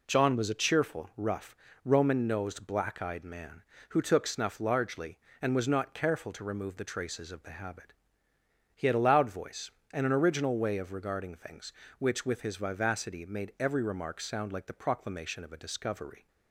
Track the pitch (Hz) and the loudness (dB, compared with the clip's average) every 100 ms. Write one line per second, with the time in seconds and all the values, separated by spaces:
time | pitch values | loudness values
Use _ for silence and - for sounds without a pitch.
0 | - 135 139 123 104 107 - 160 143 80 | 2 4 6 4 0 0 4 4 2 -4
1 | 80 - 107 95 - - - - 127 139 | -12 -4 -2 -2 -6 -20 -20 -10 4 6
2 | 139 131 117 110 101 - 101 101 92 - | 8 4 2 2 0 -4 -2 0 0 -4
3 | 90 87 87 85 80 80 _ - - 165 | -6 -6 -10 -12 -12 -16 _ -20 -2 -2
4 | - 160 - - 107 - 110 123 117 - | 4 2 2 -2 -4 -2 0 2 0 -6
5 | 82 - _ - 131 131 120 143 - - | -10 -12 _ -4 0 2 2 0 0 -2
6 | 156 156 - - 101 101 98 92 98 - | 0 0 -6 -8 -6 -4 -6 -8 -8 -6
7 | 87 - 82 87 - 85 95 90 - _ | -6 -8 -10 -14 -14 -12 -12 -12 -20 _
8 | _ _ _ _ _ _ _ _ 135 117 | _ _ _ _ _ _ _ _ 2 4
9 | 123 147 127 92 - - - _ _ 151 | 6 6 4 -4 -8 -10 -12 _ _ -2
10 | 135 135 170 143 139 117 110 101 92 95 | 2 6 4 4 0 2 2 0 -4 -6
11 | 98 98 92 82 - 80 - - - - | -4 -4 -6 -10 -14 -14 -16 -16 -20 0
12 | 131 123 131 120 113 92 101 95 110 110 | 0 2 -2 -2 -2 -4 -4 2 2 2
13 | - 87 85 104 98 - 135 143 110 92 | -4 -10 -8 -6 -6 -2 0 2 0 -2
14 | 82 - - 110 104 95 - - - 120 | -6 -8 -6 -6 -4 -6 -8 -4 -2 -2
15 | 101 90 80 - 80 78 - - 113 104 | -4 -8 -8 -10 -10 -12 -10 -6 -4 -6
16 | 71 - _ _ _ | -8 -14 _ _ _